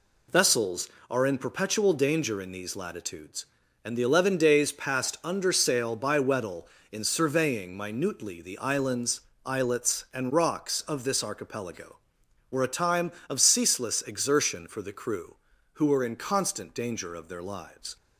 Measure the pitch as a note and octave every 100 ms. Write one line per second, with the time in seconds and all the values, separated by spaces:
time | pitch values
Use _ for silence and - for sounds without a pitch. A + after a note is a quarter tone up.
0 | _ _ _ E3+ F#3+ B2+ G2 F2+ - -
1 | - B2 C3+ C3+ B2 - F#3+ - G3+ D3+
2 | C#3 D#3+ B2+ G2+ F#2 F#2 F2+ G2+ F2+ E2+
3 | - E2 D2+ - - _ _ _ - A#2+
4 | B2 D#3+ F#3 F#3 D#3 D3 C#3+ - C#3+ C3
5 | - - D#3 G3 F#3 - - B2 A#2 A2
6 | C3+ D3+ C3 C3 A2 E2+ - - _ G#2+
7 | G#2+ - D#3+ D#3 D#3 A#2 F2+ F#2+ G#2 A2
8 | F#3 - G#2 E2+ F2 F#2 B2+ C#3 C3+ B2
9 | A#2+ - _ _ - C3 B2 B2 - -
10 | - C3 B2+ D3+ D#3+ F#2+ - - - D3
11 | B2 B2 G#2+ G2+ - A2+ F2+ D#2 D#2+ -
12 | _ _ _ _ _ C3 C3 - F3 F3
13 | F3 - - C3+ - - A#3+ - A2+ -
14 | - G#2 C3 C#3+ - F#2 E2 A2+ F#2+ -
15 | - G2 E2 - _ _ _ - D3+ C3+
16 | A#2+ A2+ - G3+ F3+ - F2+ - A#2+ A2+
17 | F2+ E2+ D#2 F2 F#2 G2 D#2 - - -
18 | _